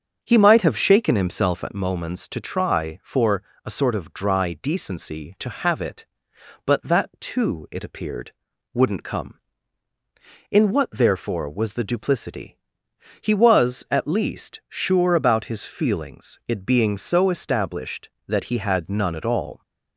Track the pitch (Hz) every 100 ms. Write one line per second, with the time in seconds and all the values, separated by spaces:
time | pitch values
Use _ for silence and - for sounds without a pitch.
0 | _ _ - 233 202 226 151 117 - 208
1 | 196 110 92 - 95 87 - 101 92 90
2 | 82 90 - 117 - 185 185 87 80 80
3 | - 135 113 101 _ _ - - 135 110
4 | 80 - 101 95 90 82 135 165 - 90
5 | - 78 78 - 120 - 180 135 80 -
6 | - _ _ _ - - - 143 131 175
7 | - _ - - 208 82 78 - 82 -
8 | 80 62 - _ _ _ _ 120 123 101
9 | - 95 67 - _ _ _ _ _ _
10 | _ _ - - _ 208 214 247 262 107
11 | 113 95 - 85 76 82 110 - 107 117
12 | - 139 - 69 - _ _ _ _ _
13 | - - - 208 233 180 123 123 - 139
14 | 135 196 143 - - - _ - - 185
15 | 180 170 127 113 - 110 - - 143 90
16 | 76 - - - - 110 95 123 110 101
17 | - 175 190 175 - 120 95 87 65 -
18 | - _ - 101 - 120 98 92 80 104
19 | 95 82 113 117 73 - _ _ _